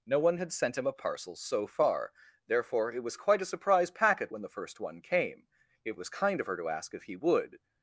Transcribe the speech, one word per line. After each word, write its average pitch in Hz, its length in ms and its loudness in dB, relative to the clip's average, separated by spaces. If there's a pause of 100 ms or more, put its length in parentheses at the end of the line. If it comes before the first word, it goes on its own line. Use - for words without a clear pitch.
No 135 140 2
one 170 180 4
had 175 160 -4
sent - 260 0
him 131 100 0
a 135 60 0
parcel 82 420 -6
so 104 320 -2
far, 90 460 0 (340)
therefore 117 440 0
it 120 120 -6
was 117 140 -6
quite 202 240 2
a 180 100 -6
surprise 180 380 4
packet 208 420 2
when 107 140 -10
the 92 60 -10
first - 300 -10
one 85 220 -8
came. 139 460 -2 (380)
It 110 120 -6
was 90 120 -8
kind - 300 -2
of 123 80 -4
her 92 100 -2
to 82 120 -4
ask 78 240 -6
if 95 120 -10
he 92 120 -10
would 117 440 0 (240)